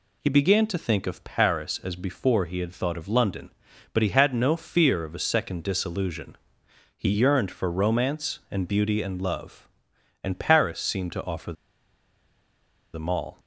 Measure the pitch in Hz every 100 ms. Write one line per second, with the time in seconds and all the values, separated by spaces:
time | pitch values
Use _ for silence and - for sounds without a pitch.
0 | _ _ 143 139 143 208 220 - - 104
1 | 92 - - - 104 82 78 - 95 90
2 | 92 - 131 113 82 90 87 - 90 82
3 | 87 117 110 - - _ _ - - -
4 | 107 117 143 123 127 165 - 175 156 90
5 | 80 78 - 117 - 87 90 92 90 87
6 | 95 80 - - _ _ _ _ _ _
7 | 98 101 131 143 98 - 90 87 104 113
8 | 131 151 - - _ 101 90 101 104 107
9 | 95 90 92 78 - - _ _ _ _
10 | _ _ 95 92 - 160 95 - - 98
11 | 90 87 - 82 - 80 _ _ _ _
12 | _ _ _ _ _ _ _ _ _ 80
13 | 80 90 73 -